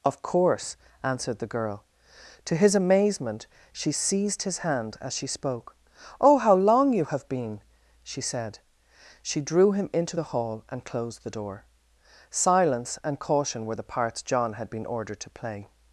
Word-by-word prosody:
"Of 140 0 -1
course," 180 0 +1 0.3
answered 130 -3 -3
the 115 0 -8
girl. 110 -3 -4 0.6
To 170 - 0
his 205 +4 +6
amazement, 190 - +2 0.3
she 155 - -3
seized 195 +6 +1
his 195 -4 -3
hand 125 -10 -3
as 130 -2 -8
she 135 - -3
spoke. 130 -3 -5 0.4
"Oh, 280 +1 +9
how 215 -5 +7
long 230 +9 +6
you 190 -10 +2
have 140 -2 -6
been!" 115 -6 -6 0.4
she 65 - -9
said. 115 -4 -4 0.6
She 155 - -2
drew 180 +8 +5
him 200 -2 -3
into 170 +1 -1
the 165 -3 -4
hall 110 -2 -4
and 125 -1 -10
closed 115 -2 -7
the - - -9
door. 100 -6 -9 0.6
Silence 165 -10 +3
and 150 -2 -4
caution 145 -7 -1
were 110 0 -5
the 110 - -9
parts 115 +1 -3
John 120 -4 0
had 110 +1 -10
been 110 -1 -8
ordered 110 -3 -7
to - - -11
play. 105 -4 -11
130 Hz, 170 wpm, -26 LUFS, 115-180 Hz, 0.6 s, Oh